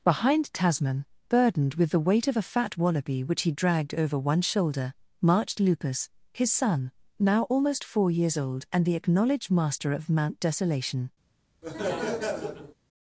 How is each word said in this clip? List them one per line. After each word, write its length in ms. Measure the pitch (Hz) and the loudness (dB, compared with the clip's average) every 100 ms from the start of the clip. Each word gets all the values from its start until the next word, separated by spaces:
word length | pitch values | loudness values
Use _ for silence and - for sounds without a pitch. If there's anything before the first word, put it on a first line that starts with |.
Behind 480 | - 147 233 311 294 | 2 2 2 2 0
Tasman, 540 | - 180 156 135 135 - - _ | 0 0 2 -2 -2 -8 -18 _
burdened 460 | 240 247 165 139 | 2 2 2 0
with 160 | 156 165 | 0 0
the 80 | 170 | 2
weight 280 | 156 220 277 | 2 2 0
of 80 | |
a 80 | 226 | -2
fat 360 | - 240 233 - | -2 -4 -4 -2
wallaby 440 | 175 160 135 131 | 0 0 -2 -4
which 200 | 131 170 | -2 -2
he 100 | 170 | -2
dragged 420 | 147 185 165 143 | 0 0 0 -2
over 240 | 165 156 143 | -2 -2 -2
one 220 | 139 160 | 0 0
shoulder, 540 | 175 214 170 135 127 - - _ | 0 0 0 -2 -6 -8 -20 _
marched 400 | 170 185 202 - | 4 4 0 0
Lupus, 480 | 190 170 139 135 - - - | 2 2 -2 -4 -8 -14 -20
his 180 | - 240 | -4 -2
son, 420 | - 240 151 131 _ - _ | 0 0 0 -4 _ -20 _
now 240 | 196 208 | 2 2
almost 400 | 233 269 285 277 | 2 2 0 -2
four 260 | - 214 185 | -4 0 2
years 280 | 170 170 151 | 2 2 0
old 260 | 135 131 - | -2 -4 -2
and 140 | 185 170 | 0 2
the 100 | 170 | 0
acknowledged 540 | - 175 240 277 - | 2 2 2 0 0
master 420 | 180 156 - 147 | 0 0 -2 -2
of 160 | 147 156 | -2 0
Mount 320 | 160 151 - | 0 0 -2
Desolation. 680 | 170 151 180 143 - 131 127 _ _ _ _ _ 165 147 190 170 220 226 214 - 151 151 - _ _ _ | -4 -2 -2 -2 -2 -6 -6 _ _ _ _ _ -14 -6 -4 -2 -4 -4 -4 -4 -8 -10 -18 _ _ _